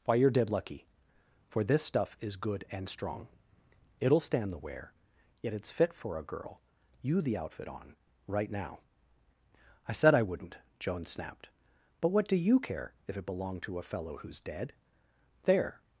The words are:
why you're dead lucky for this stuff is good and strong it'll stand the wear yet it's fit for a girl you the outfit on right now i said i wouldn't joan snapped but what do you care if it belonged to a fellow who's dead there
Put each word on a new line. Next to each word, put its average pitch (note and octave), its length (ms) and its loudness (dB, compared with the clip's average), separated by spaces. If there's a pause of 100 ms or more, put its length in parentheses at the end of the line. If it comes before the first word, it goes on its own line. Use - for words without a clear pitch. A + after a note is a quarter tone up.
why A#2 100 6
you're C3 160 8
dead A#2 180 4
lucky F#2 380 -4 (600)
for A2 160 0
this A#2+ 200 4
stuff - 380 0
is G#2 140 -4
good G2+ 360 -4
and F#2+ 180 -6
strong - 380 -6 (720)
it'll C3 200 6
stand A2+ 320 0
the E2+ 60 -8
wear C#2 360 -10 (500)
yet A2+ 100 -4
it's G#2 160 -4
fit E3+ 240 2
for F2+ 240 -6
a D#2 60 -6
girl - 380 -10 (420)
you D3+ 180 2
the A#2+ 160 0
outfit D#2+ 300 -8
on C2+ 280 -14 (320)
right G#2 240 0
now G2 300 -6 (1040)
i A#2 60 -4
said D#3 200 8
i B2+ 80 6
wouldn't F2+ 380 -6 (200)
joan F2 280 -4
snapped - 420 -6 (500)
but E3+ 100 2
what G3+ 180 2
do G3 80 4
you G3 240 4
care D#2+ 340 -6 (140)
if F#2+ 100 -6
it F#2 80 -8
belonged F#2 380 -6
to F2+ 160 -6
a E2+ 40 -8
fellow D#2+ 340 -6
who's - 220 -10
dead F2 340 -8 (680)
there - 380 2 (180)